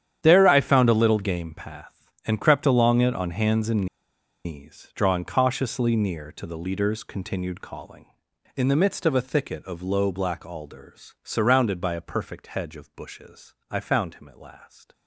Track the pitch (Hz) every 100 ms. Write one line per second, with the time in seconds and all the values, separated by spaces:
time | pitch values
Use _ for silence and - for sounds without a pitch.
0 | _ _ 156 185 190 143 - 135 123 110
1 | 113 110 98 87 82 80 - 76 - _
2 | _ _ - 107 - 143 143 123 120 120
3 | 123 104 90 90 107 110 110 110 92 _
4 | _ _ _ _ 85 71 69 - - -
5 | 101 90 87 - 127 - 123 - 120 113
6 | 104 80 73 - 82 82 87 95 101 107
7 | - 101 87 92 92 87 - 76 76 82
8 | 78 _ _ _ _ - 127 139 190 -
9 | 160 131 - 143 - 78 92 85 92 98
10 | 101 90 92 82 87 82 73 69 67 _
11 | - _ - - 110 131 117 90 90 85
12 | - 110 - - - 98 82 80 73 -
13 | 76 - - - - _ _ 101 - 131
14 | 90 - 73 62 71 71 - - _ _